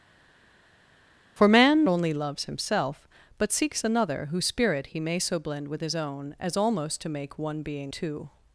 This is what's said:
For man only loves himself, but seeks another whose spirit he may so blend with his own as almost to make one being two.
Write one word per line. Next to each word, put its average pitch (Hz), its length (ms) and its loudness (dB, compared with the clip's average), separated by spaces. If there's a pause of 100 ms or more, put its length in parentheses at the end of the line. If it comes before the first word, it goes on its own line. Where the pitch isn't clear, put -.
(1400)
For 214 100 8
man 262 400 8
only 175 240 2
loves 147 320 -4
himself, 143 640 -4 (300)
but 214 120 0
seeks - 320 -2
another 214 480 0
whose 175 140 -2
spirit 180 440 0
he 160 120 -8
may 160 180 -2
so 175 220 -2
blend 147 300 -6
with 151 100 -6
his 160 160 -4
own 143 420 -8
as 180 200 -4
almost 196 420 -2
to - 80 -8
make 143 300 -8
one 151 240 -4
being 143 320 -8
two. 151 400 -8 (220)